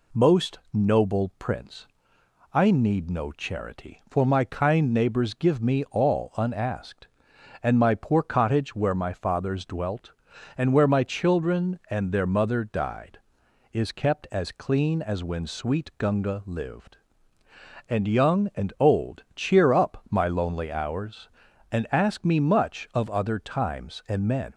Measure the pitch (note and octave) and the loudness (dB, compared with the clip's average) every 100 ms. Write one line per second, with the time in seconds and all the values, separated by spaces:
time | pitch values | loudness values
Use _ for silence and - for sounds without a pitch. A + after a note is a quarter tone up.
0 | _ A2+ C3 F3+ - - _ G#2+ G2+ A2 | _ 2 4 4 0 -12 _ 0 4 4
1 | G2+ G2 F#2+ _ - C#2+ B1+ - - _ | 4 0 -4 _ -6 -6 -8 -20 -20 _
2 | _ _ _ _ _ C#3 G3+ D#3+ A2 G2 | _ _ _ _ _ 2 4 4 4 2
3 | E2 F2 D2 - - D2+ A#1 - - - | -2 -6 -6 -10 -10 -8 -10 -14 -20 -20
4 | _ C#3+ C3 C3+ C3 - C#3+ D#3+ C#3+ A#2 | _ 0 2 2 0 0 2 2 2 2
5 | A#2 A#2 A#2 - E3+ C#3 A2+ C3+ C#3 - | 2 0 -2 0 -2 0 0 0 -2 0
6 | C#3 D2+ B1 - A#2 G#2 B2 G#2 - - | 0 0 -4 -4 -4 -2 -4 -6 -12 -20
7 | - _ _ _ - - A#2 B2 A#2 G#2+ | -20 _ _ _ -20 -4 2 4 4 2
8 | - D#3 - C3+ A2 D3 C#3 G#2 G2+ F#2 | 2 0 2 0 2 2 -2 -2 0 0
9 | F2+ F2 G2 F2+ F#2+ F#2+ - F2 F2 G#2+ | -4 -4 -2 -2 -2 -6 -6 -6 -6 -8
10 | - _ _ - - - B2+ C#3 C#3+ C#3 | -14 _ _ -20 -16 -2 2 4 4 2
11 | B2+ - F3 F3+ E3 F3+ F3+ F#3 _ G#2+ | 0 0 2 2 2 0 -2 -6 _ -4
12 | F#2+ G2 F2+ G2 G#2+ A#2+ G#2+ F2+ C2+ A1 | 0 0 2 2 2 -2 -4 -4 -6 -8
13 | A1+ - _ _ _ _ _ A2 A2 - | -16 -20 _ _ _ _ _ -4 -4 -2
14 | C#3 D3+ - G2 F2 - - C3+ D3+ D#3+ | -2 -2 -4 -6 -6 -10 -2 0 2 -2
15 | G#2+ G2+ F2 E2+ D#2+ - A#2 D3+ - _ | -2 -4 -4 -4 -6 -6 -2 -2 -4 _
16 | G#2 G#2 G2+ G2+ G2 E2+ C2 A#1 - _ | 0 0 -2 -6 -8 -8 -8 -12 -20 _
17 | _ _ _ _ _ - - - _ A2+ | _ _ _ _ _ -20 -20 -20 _ -2
18 | G2+ A2+ C#3+ F#3 G3+ - G2 - D3 G2+ | 2 4 4 2 -2 -4 -6 2 2 2
19 | B1 - _ - - F#3+ D#3 C#3 - - | -2 -12 _ -12 2 4 6 4 0 -6
20 | - G2+ F2 F2 E2+ E2+ D#2 D2+ D2+ E2+ | -4 -2 0 0 -2 -4 -6 -4 -4 -6
21 | A2 - - _ _ _ _ A2+ A2 C#3+ | -10 -14 -20 _ _ _ _ -4 0 0
22 | G3+ - E3+ D#3+ D3 A3 E2+ - - B2 | 0 0 0 2 2 2 0 -8 -6 -4
23 | A2+ G2+ G#2 G#2+ - - D#2 C#2 B1+ - | -2 -2 -2 -4 -4 -4 -4 -6 -12 -16
24 | - G2+ G2+ C3+ B1+ | -6 -2 0 -2 -4